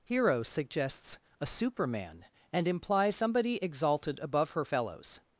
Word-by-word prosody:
"Hero" 235 - +3
suggests 140 +1 -4 0.2
a 145 - -3
superman 105 - -3 0.3
and 175 -1 +1
implies 195 +3 +3
somebody 235 +2 +2
exalted 150 -4 0
above 150 0 +1
her 160 -3 -1
fellows. 115 - -3
155 Hz, 120 wpm, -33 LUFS, 135-205 Hz, 0.3 s, Hero